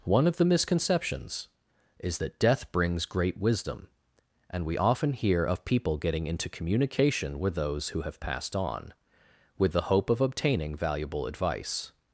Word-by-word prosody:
One 130 - +5
of 175 0 +3
the 175 - +5
misconceptions 175 0 +1 0.5
is 90 -1 -3
that - - -6
death - - +3
brings 85 -1 +1
great 90 +2 -1
wisdom, 110 0 -1 0.6
and 90 -3 -4
we 80 +2 -2
often 125 +6 +3
hear 95 -9 +2
of 90 0 -2
people 120 -12 +1
getting 80 0 -1
into 80 +1 -3
communication 115 - +1
with 95 -2 -1
those 75 -1 -2
who - - -3
have - - -8
passed - - -5
on, - - -4 0.6
with 95 -4 +3
the 85 - +3
hope 95 +3 +2
of 120 +2 +3
obtaining 130 - +1
valuable 75 -1 -3
advice. - - -3
90 Hz, 160 wpm, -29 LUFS, 80-130 Hz, 0.6 s, One